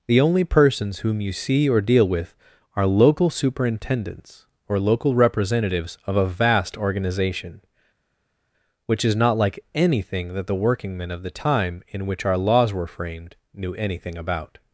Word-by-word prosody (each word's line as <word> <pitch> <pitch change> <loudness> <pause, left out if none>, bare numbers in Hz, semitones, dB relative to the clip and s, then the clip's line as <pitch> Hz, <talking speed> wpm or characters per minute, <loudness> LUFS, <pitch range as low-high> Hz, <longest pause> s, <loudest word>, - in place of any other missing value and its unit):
The 120 +2 +6
only 175 +5 +4
persons 135 - +3
whom 110 -1 -2
you 100 -1 -4
see 135 +9 +1
or 115 -4 +4
deal 115 +1 +4
with 85 -2 -4 0.4
are 100 -1 +1
local 145 - +5
superintendents 130 -5 -4 0.2
or 100 -1 0
local 115 +7 +1
representatives 105 -7 +1
of 100 - -3
a 95 -2 +3
vast 105 +2 +1
organization, 95 -3 -3 1.3
which 110 0 0
is 110 -3 +2
not 115 0 +3
like 100 -3 -1
anything 100 - -1
that 95 -1 -5
the 100 - -2
workingmen 95 -4 -2
of 85 0 -8
the 90 - -8
time 95 - -1
in 95 -1 -8
which 95 -2 -5
our 95 -2 +1
laws 110 +4 +3
were 90 -3 -5
framed 85 +1 -11 0.2
knew 90 -2 -7
anything 90 -5 -6
about. 85 -2 -6
100 Hz, 160 wpm, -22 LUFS, 90-120 Hz, 1.3 s, The